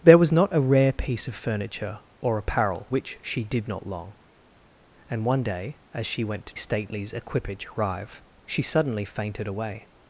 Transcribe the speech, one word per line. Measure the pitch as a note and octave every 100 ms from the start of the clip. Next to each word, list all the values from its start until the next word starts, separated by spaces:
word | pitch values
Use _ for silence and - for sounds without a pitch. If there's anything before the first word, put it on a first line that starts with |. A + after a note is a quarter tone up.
There | E3 E3+
was | E3
not | D#3+ G3+
a | E3
rare | C3 C3+ C3+
piece | - - A#2 -
of |
furniture | A2 - G#2 G2 - G2+ G2+ - _
or | B2+ A2
apparel | - - G#2+ F2 -
which | C3 - -
she | - -
did | G#2+ A#2+ G#2+
not | F#2+ F#2+
long; | F2+ F2 - - _ _ _ _ _ _ - -
and | A#2
one | A2 C3
day, | A2 F2+ G2+ - _
as | - G#2+
she | -
went | G#2+ G#2 -
to |
Stately's | - - G#2+ G2+ G#2 G2+
equipage | A2+ - C3 - F#2+ - -
arrive, | G2+ F#2 G2 - - -
she | - -
suddenly | - D#3+ D3+ G#2+
fainted | G2+ - G#2+ G2+ G#2
away. | G2 A2 F#2+ - _